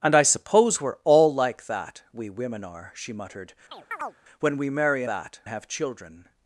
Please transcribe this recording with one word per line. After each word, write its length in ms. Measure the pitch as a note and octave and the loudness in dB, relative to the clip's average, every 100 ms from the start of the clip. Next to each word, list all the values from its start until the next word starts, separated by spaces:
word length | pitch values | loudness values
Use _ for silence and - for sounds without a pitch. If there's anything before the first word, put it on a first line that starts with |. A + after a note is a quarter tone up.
"And 120 | D#3 | 6
I 80 | D3+ | 6
suppose 580 | D3 - - G#3 A#3 - | 6 2 4 4 4 0
we're 160 | C#3 - | -4 -4
all 300 | - D3+ D#3+ | 6 8 8
like 340 | C3+ B2+ - - | 4 -2 -4 -8
that, 340 | G#2 E2 - _ | -8 -8 -16 _
we 180 | A#2 G#2+ | -12 -12
women 340 | F#2+ B2 A2 | -8 -8 -8
are," 280 | F#2+ E2+ E2+ | -12 -14 -18
she 180 | - - | -16 -14
muttered, 400 | G#2+ G2 G2+ F2+ _ _ A#3 - G4 C#4 _ _ _ | -12 -12 -14 -18 _ _ -20 -16 -12 -12 _ _ _
"when 160 | D3+ C#3+ | -2 -2
we 140 | C#3 | -4
marry 340 | C#3+ D3+ C3+ | 0 0 0
that 340 | B2 G2 D#2+ - - | -2 -6 -8 -18 -12
have 200 | A2 - | -12 -10
children. 600 | - D3 A2+ E2+ E2 F2+ _ | -8 -8 -8 -18 -20 -20 _